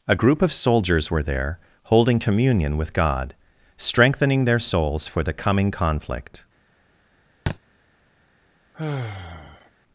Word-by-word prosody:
A 105 Hz, -, +4 dB
group 125 Hz, +11 st, +2 dB
of 180 Hz, -5 st, +2 dB
soldiers 95 Hz, -, +2 dB
were 80 Hz, -2 st, -1 dB
there 70 Hz, +3 st, -5 dB, 0.3 s
holding 115 Hz, +1 st, +4 dB
communion 105 Hz, -, +1 dB
with 80 Hz, 0 st, -6 dB
God 65 Hz, -5 st, -2 dB, 0.5 s
strengthening 135 Hz, +2 st, +3 dB
their 120 Hz, -1 st, +3 dB
souls 80 Hz, -10 st, 0 dB
for -, -, -4 dB
the -, -, -4 dB
coming 100 Hz, 0 st, 0 dB
conflict. 80 Hz, -6 st, -6 dB
100 Hz, 105 wpm, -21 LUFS, 80-120 Hz, 0.5 s, A